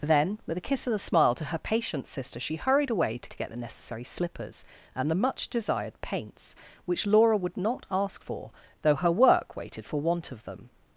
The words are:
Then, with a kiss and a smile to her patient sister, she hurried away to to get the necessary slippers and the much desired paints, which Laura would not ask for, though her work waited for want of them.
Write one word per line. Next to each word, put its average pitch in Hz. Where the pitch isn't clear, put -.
Then, 156
with 165
a 180
kiss 175
and 233
a 202
smile 143
to 156
her 160
patient 220
sister, -
she -
hurried 269
away 127
to -
to -
get -
the 117
necessary 120
slippers -
and 135
the 165
much 233
desired 117
paints, -
which 180
Laura 220
would 180
not 208
ask 196
for, -
though 151
her 170
work 196
waited -
for 147
want 165
of 113
them. 98